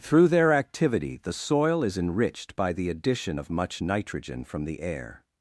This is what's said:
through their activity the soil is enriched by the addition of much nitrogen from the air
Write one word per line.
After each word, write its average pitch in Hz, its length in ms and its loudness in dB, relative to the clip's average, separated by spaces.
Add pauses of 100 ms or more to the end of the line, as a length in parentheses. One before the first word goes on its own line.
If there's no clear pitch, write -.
through 165 280 6
their 165 220 6
activity 131 680 0
the 87 100 -6
soil 151 520 0
is 98 120 -2
enriched 90 600 -2
by 92 180 0
the 90 160 -2
addition 82 500 -2
of 71 140 -8
much 87 320 -2
nitrogen 85 640 -4
from 76 200 -6
the 78 160 -6
air 71 420 -8 (180)